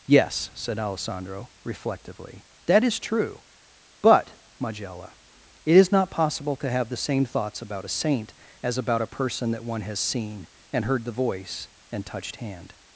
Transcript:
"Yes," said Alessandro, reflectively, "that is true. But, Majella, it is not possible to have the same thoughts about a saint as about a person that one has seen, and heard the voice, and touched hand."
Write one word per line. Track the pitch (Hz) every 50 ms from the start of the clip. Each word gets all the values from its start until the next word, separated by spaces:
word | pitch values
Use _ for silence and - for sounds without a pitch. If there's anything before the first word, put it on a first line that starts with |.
| _
"Yes," | - 139 135 92 76 - - - - -
said | - - - 110 110
Alessandro, | 107 104 98 92 - - 98 92 92 95 95 98 117 - - - -
reflectively, | 120 104 - - 117 98 - - - 92 - 90 90 - 101 - _ - - -
"that | - 175 214 226
is | 247 214 -
true. | - - 220 226 165 104 92 - - - - - - - - - - - - -
But, | - 220 208 117 - - - - - - - -
Majella, | 131 113 107 107 101 92 90 90 92 - - - - - - - - - - - -
it | 156 160
is | 185 190 180
not | 202 190 190 -
possible | - - 160 151 - - 143 147 139
to | - - 127
have | 120 127 120 113
the | 127
same | - - - 139 135 135
thoughts | 120 - 127 107 107 - -
about | 113 101 101 98 95
a | 98
saint | - - - 156 143 117 110 - - - - - - - -
as | 123 120
about | 127 117 - 117 113
a | 113
person | - - - 135 123 - - 127 117
that | 113 - 113
one | 117 113 113
has | 92 104 107 -
seen, | - - - 123 110 107 107 101 87 - - - - - -
and | 127 110
heard | 120 135 123 113
the | 117
voice, | 107 117 131 120 98 95 95 - - - - - - - - -
and | - 104 101
touched | - - 101 - - -
hand." | - 120 107 95 87 87 - - - - - -